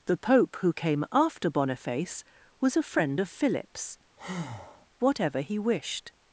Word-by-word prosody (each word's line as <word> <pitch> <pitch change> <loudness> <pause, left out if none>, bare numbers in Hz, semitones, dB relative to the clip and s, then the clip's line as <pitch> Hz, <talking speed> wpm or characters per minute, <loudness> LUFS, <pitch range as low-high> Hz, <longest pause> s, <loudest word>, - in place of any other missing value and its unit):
The 180 - +2
Pope 255 +2 +5
who 175 -3 +2
came 150 -2 0
after 285 - +3
Boniface 135 +3 -2 0.4
was 265 -1 +2
a 325 - +5
friend 155 - +1
of 195 - 0
Philip's, 280 - -3 1.0
whatever 240 - +2
he 210 +9 -4
wished. 210 - -2
180 Hz, 135 wpm, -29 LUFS, -, 1.0 s, Pope